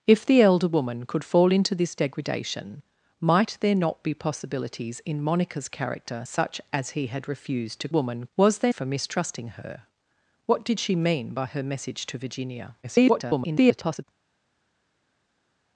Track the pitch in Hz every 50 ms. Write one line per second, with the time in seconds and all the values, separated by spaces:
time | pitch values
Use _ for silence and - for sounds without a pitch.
0 | _ - 220 208 - - 269 254 220 196 185 175 185 170 160 156 131 123 120 120
1 | 123 - - 156 143 - - 175 180 180 190 196 190 - 190 170 175 165 - -
2 | 160 135 - - 147 - 131 120 117 - - - - 98 107 143 - _ _ _
3 | _ _ _ _ 165 165 165 185 226 - - _ - 208 202 190 175 160 - _
4 | _ 156 147 _ - 156 143 - - 139 139 131 127 127 - - 120 113 120 -
5 | _ - 151 147 147 151 165 175 180 _ - 147 131 - - - 139 123 123 -
6 | _ - 123 117 120 - - - 165 - - - - _ - 139 131 - - 156
7 | 139 113 117 139 127 - 143 - - - 135 120 117 110 - _ - 139 160 160
8 | 131 123 120 120 123 - _ - 196 214 208 - - 240 240 - 131 131 135 135
9 | - - - 185 170 - - - 117 117 - - - - - - _ _ _ _
10 | _ _ _ _ _ _ _ _ _ - 226 233 226 - 226 - - - 190 170
11 | 165 170 170 139 113 113 120 131 131 117 - 147 131 139 139 131 - - 113 -
12 | - - - 120 131 123 - - 127 127 123 120 98 - 117 _ - 117 - 240
13 | 254 254 226 - - 120 156 131 123 - 156 151 262 247 - - - - 127 -
14 | 151 _ _ _ _ _ _ _ _ _ _ _ _ _ _ _ _ _ _ _
15 | _ _ _ _ _ _ _ _ _ _ _ _ _ _ _